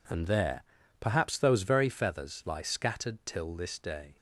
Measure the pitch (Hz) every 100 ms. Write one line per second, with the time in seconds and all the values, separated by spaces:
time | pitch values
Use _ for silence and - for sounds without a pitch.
0 | - 85 82 107 82 65 - _ _ _
1 | - 139 - - 139 120 95 135 135 -
2 | 101 82 71 - - 78 - - 117 -
3 | 117 110 - 92 82 85 87 - 87 73
4 | 73 71